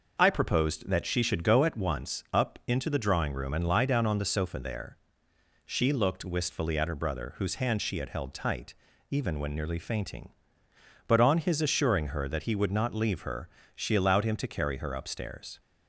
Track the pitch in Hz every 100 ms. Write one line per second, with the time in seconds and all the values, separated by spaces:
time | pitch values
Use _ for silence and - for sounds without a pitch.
0 | _ - 185 196 - 82 78 - - 90
1 | - 123 117 90 87 120 160 117 92 69
2 | 71 - - 98 123 - - 123 156 143
3 | 107 87 76 67 67 78 85 95 131 120
4 | 113 104 101 104 92 69 64 58 57 -
5 | _ _ _ _ _ _ - - 127 139
6 | 95 90 87 87 - - 82 78 78 73
7 | 78 64 60 - 95 - 127 107 - 85
8 | 69 82 67 - 127 65 58 - _ _
9 | _ 139 113 76 73 76 78 85 - 110
10 | 95 57 - _ _ _ _ _ - -
11 | - 214 123 165 180 151 147 - 135 92
12 | 73 73 69 78 - 104 101 101 117 107
13 | 110 92 - 58 87 _ - - - 104
14 | 95 98 107 110 - - 73 67 71 67
15 | - - 58 - - - _ _